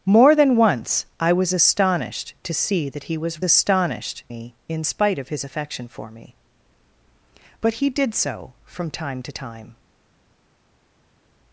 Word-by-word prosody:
More 230 +9 +8
than 290 -4 +4
once 210 - +2
I 165 +1 +2
was 180 0 +1
astonished 185 0 +2
to 165 - -5
see 165 -3 -1
that 145 0 -11
he 165 +2 -5
was 165 +2 -5
astonished 180 0 +2
me 115 0 -13
in 160 -1 -5
spite 200 +4 0
of 130 - -9
his 150 -2 -5
affection 145 -3 -8
for 110 -2 -14
me; 115 +1 -20 1.3
but 225 0 0
he 280 +3 -1
did 260 -4 -2
so 130 - -3
from 170 -3 -8
time 140 -4 -7
to - - -11
time. 115 -3 -12
165 Hz, 145 wpm, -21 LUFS, 135-195 Hz, 1.3 s, More